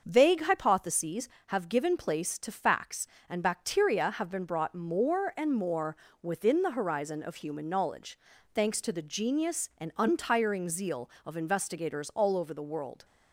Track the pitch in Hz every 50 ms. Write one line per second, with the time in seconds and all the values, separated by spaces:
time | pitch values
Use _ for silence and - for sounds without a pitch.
0 | _ - 170 240 277 330 370 320 320 349 381 - - 240 196 185 - 170 - -
1 | - 156 165 226 254 - - - _ - 196 196 175 170 220 247 254 359 359 -
2 | - - 156 156 175 - - - - - - - - 226 180 - - _ - -
3 | - _ - - _ _ 175 175 170 185 175 - _ - - 392 415 392 233 180
4 | 151 185 - - 202 170 185 190 185 165 175 160 156 - - 180 170 170 165 185
5 | 233 294 339 381 392 370 - - 311 302 269 226 185 175 170 160 156 156 160 -
6 | - - - _ - 170 170 - - 214 285 349 370 359 240 254 208 175 156 143
7 | 147 151 156 151 - 170 170 - - 151 147 151 151 156 180 196 180 143 82 -
8 | - - - _ _ - - - _ _ _ 220 208 214 214 - - - 180 170
9 | 156 151 - 196 214 240 277 302 320 339 330 - - - _ _ 165 160 - -
10 | 226 - 339 311 - - 233 233 226 208 208 190 175 175 160 180 196 175 147 123
11 | 120 _ - - _ 151 151 170 160 160 196 190 - - - 156 165 151 143 147
12 | 147 - _ - 208 202 196 185 170 151 156 151 147 147 151 160 143 123 - _
13 | - _ _ _ _ _